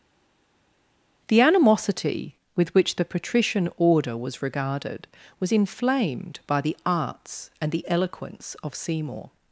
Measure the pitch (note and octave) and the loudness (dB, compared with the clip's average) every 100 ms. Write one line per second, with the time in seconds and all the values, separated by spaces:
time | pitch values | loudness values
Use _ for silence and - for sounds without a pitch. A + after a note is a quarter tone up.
0 | _ _ _ _ _ _ _ _ _ _ | _ _ _ _ _ _ _ _ _ _
1 | _ _ - G#3+ C4 F#4+ A#3+ G#3+ - F#3 | _ _ 2 6 6 6 6 4 0 -2
2 | D3+ - - _ _ - E3+ - - - | -4 -4 -8 _ _ 0 2 4 2 -2
3 | F3 F3 - A#3+ A3 G3+ E3+ - E3+ D#3+ | -4 -4 0 0 0 0 -2 2 4 4
4 | C#3+ A#2 B2+ - C3+ C#3 C3+ C#3 - - | 2 -6 -8 -6 -6 -4 -4 -4 -6 -10
5 | - - - _ F3+ G#3+ G3+ - B3 C4+ | -14 -20 -20 _ 0 2 0 -2 -2 0
6 | F#3 A#2+ - - - C#3+ C#3 - - F3 | -2 -4 -10 -14 -2 0 0 -4 -2 -2
7 | C3 - - - - _ D3+ E3 - F3 | -2 -8 -16 -18 -18 _ -4 -4 -2 -2
8 | F3+ - C3+ - - - D3 - - D#3+ | -2 -6 -14 -14 -18 -12 -12 -10 -6 -6
9 | D3+ A#2 - _ _ | -6 -10 -14 _ _